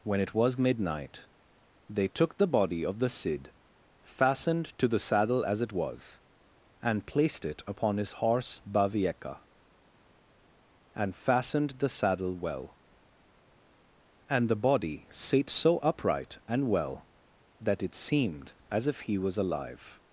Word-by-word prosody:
When 100 Hz, -2 st, 0 dB
it 95 Hz, -, -2 dB
was 120 Hz, +3 st, +3 dB
midnight 100 Hz, -, -1 dB, 0.6 s
they 100 Hz, -1 st, 0 dB
took 165 Hz, +11 st, 0 dB
the 200 Hz, -, +4 dB
body 90 Hz, -, +1 dB
of 95 Hz, +4 st, -4 dB
the 125 Hz, 0 st, +2 dB
Cid -, -, -2 dB, 0.5 s
fastened 155 Hz, +5 st, 0 dB
to 130 Hz, -, +4 dB
the 115 Hz, -3 st, +1 dB
saddle 110 Hz, +5 st, +2 dB
as 105 Hz, +3 st, -1 dB
it 115 Hz, -3 st, -3 dB
was, 90 Hz, -, -6 dB, 0.6 s
and 110 Hz, -4 st, -1 dB
placed 150 Hz, +2 st, +1 dB
it 75 Hz, -, -6 dB
upon 105 Hz, 0 st, -1 dB
his 105 Hz, -1 st, -4 dB
horse 120 Hz, +2 st, +1 dB
Bavieca, 100 Hz, -1 st, -1 dB, 1.5 s
and 100 Hz, -4 st, -3 dB
fastened 130 Hz, +3 st, +1 dB
the 140 Hz, -, +1 dB
saddle 95 Hz, -6 st, 0 dB
well: 90 Hz, -, -7 dB, 1.5 s
and 125 Hz, -5 st, +2 dB
the 115 Hz, -2 st, +1 dB
body 110 Hz, -, +1 dB
sate 135 Hz, +1 st, +4 dB
so 165 Hz, +2 st, +5 dB
upright 155 Hz, +3 st, -1 dB
and 125 Hz, +3 st, 0 dB
well 105 Hz, -, -1 dB, 0.5 s
that -, -, -1 dB
it -, -, -6 dB
seemed 90 Hz, -, +2 dB
as 110 Hz, +7 st, -1 dB
if 145 Hz, -, -2 dB
he 105 Hz, -, -2 dB
was 95 Hz, +1 st, -2 dB
alive. 95 Hz, -3 st, -5 dB
115 Hz, 135 wpm, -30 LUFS, 100-130 Hz, 1.5 s, so